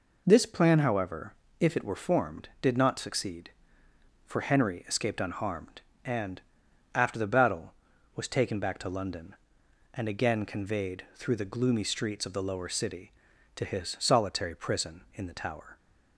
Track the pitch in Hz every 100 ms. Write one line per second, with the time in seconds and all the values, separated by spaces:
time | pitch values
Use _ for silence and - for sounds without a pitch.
0 | _ _ - 233 - - 165 156 143 101
1 | 90 80 104 _ _ _ 165 - - 92
2 | - 170 78 82 - - 139 120 131 -
3 | - - 104 85 87 _ _ _ _ _
4 | _ _ _ 117 - 139 110 87 - -
5 | 107 - 92 - 107 82 80 - _ _
6 | - 120 101 92 _ _ _ _ _ 131
7 | 123 113 104 123 123 87 82 _ _ _
8 | _ - - 143 120 107 98 90 92 95
9 | 95 85 90 - _ _ _ _ _ -
10 | 107 104 120 110 101 107 98 107 95 92
11 | - - - 110 98 120 127 113 98 -
12 | 110 104 101 98 95 92 87 - 113 87
13 | 101 _ _ _ _ - - 101 - -
14 | - 127 98 - 90 80 - 101 - 85
15 | - - 92 78 90 78 - - _ _
16 | _